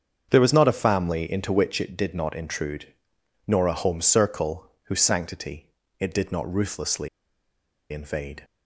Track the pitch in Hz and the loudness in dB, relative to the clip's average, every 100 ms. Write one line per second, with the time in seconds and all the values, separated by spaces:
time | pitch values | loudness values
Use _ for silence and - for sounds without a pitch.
0 | _ _ _ 135 123 147 139 - 113 98 | _ _ _ 4 6 6 4 4 2 2
1 | 87 82 82 95 92 98 90 - - 90 | 0 -2 -2 -4 0 2 2 -2 -6 -4
2 | 95 85 78 80 78 - 73 73 - _ | -4 -4 -6 -6 -10 -6 -6 -8 -14 _
3 | _ _ _ _ - 101 90 82 95 85 | _ _ _ _ 0 2 2 0 -2 0
4 | - 113 104 - 78 80 _ _ _ 95 | 2 4 4 0 -4 -4 _ _ _ 0
5 | - 92 82 87 71 73 _ _ _ _ | 2 0 -4 -10 -12 -12 _ _ _ _
6 | 95 101 92 90 73 95 101 - 78 - | -2 -2 -2 -4 -4 -2 -4 -4 -6 -6
7 | 76 _ _ _ _ _ _ _ _ 76 | -8 _ _ _ _ _ _ _ _ -12
8 | 73 78 71 71 - _ | -6 -6 -6 -14 -20 _